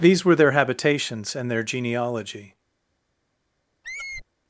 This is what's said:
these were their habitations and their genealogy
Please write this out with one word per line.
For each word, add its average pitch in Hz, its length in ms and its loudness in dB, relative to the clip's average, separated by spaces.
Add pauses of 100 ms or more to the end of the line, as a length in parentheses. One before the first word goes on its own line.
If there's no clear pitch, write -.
these 180 240 4
were 175 100 6
their 147 140 6
habitations 131 840 0
and 123 160 -6
their 113 100 -2
genealogy 120 920 -6 (1900)